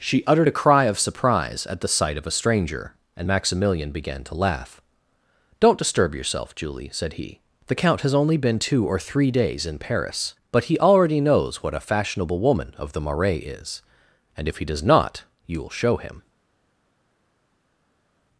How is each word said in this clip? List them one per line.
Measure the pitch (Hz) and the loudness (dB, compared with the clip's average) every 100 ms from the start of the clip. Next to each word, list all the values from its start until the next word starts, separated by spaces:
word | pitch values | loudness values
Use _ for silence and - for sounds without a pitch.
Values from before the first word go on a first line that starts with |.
She | - 131 | 0 0
uttered | - 156 156 | 4 4 4
a | |
cry | - 147 139 | 4 6 6
of | 127 98 | 4 0
surprise | - - 127 104 64 58 - | -4 0 2 2 0 -6 -8
at | 85 | -6
the | 101 | -2
sight | - 76 76 | 0 0 -2
of | |
a | 76 | -6
stranger, | - 117 110 80 71 50 _ _ - | -2 0 0 0 -6 -10 _ _ -8
and | 92 | -2
Maximilian | 98 - 90 101 87 73 | 0 0 0 0 0 -4
began | 76 73 69 | -8 -8 -10
to | 69 | -10
laugh. | 80 95 69 65 - _ _ _ _ _ _ _ _ | -2 -2 -2 -10 -20 _ _ _ _ _ _ _ _
"Don't | 220 208 | 4 4
disturb | - - 85 | 0 2 0
yourself, | 71 - - 60 | 0 -6 -6 -8
Julie," | - 78 64 69 | -10 -8 -8 -10
said | - 78 | -8 -8
he. | - - - _ _ - | -8 -14 -16 _ _ -6
"The | 135 | 0
count | 175 - | 2 2
has | 143 | 2
only | 143 151 160 | 2 2 2
been | 127 113 | 0 0
two | - 139 104 | 0 2 2
or | 92 | -2
three | - 139 139 | -2 0 2
days | 123 98 64 82 | 2 0 -2 -6
in | 76 | -8
Paris, | - 113 52 - - - _ | -4 -4 -4 -6 -8 -10 _
but | 120 | 0
he | - 156 | 2 2
already | 170 196 170 151 | 6 6 4 2
knows | 143 120 65 - | 4 4 2 -4
what | 78 | -6
a | 73 - | -6 -2
fashionable | 107 107 - 85 87 | -2 -2 -4 -2 0
woman | 123 110 62 - | 2 0 -4 -10
of | 76 | -8
the | 87 | -6
Marais | 73 73 98 80 | -4 0 0 -2
is, | - 65 - - _ _ _ _ _ - | -6 -12 -12 -14 _ _ _ _ _ -6
and | 78 | -6
if | - | -6
he | 76 | -6
does | 73 | -2
not, | 90 151 71 - - _ - | 4 4 4 -8 -20 _ -8
you | 82 | -8
will | - | -8
show | - 120 113 | -2 0 0
him." | - - _ _ _ _ _ _ _ _ _ _ _ _ _ _ _ _ _ _ _ _ _ | -6 -16 _ _ _ _ _ _ _ _ _ _ _ _ _ _ _ _ _ _ _ _ _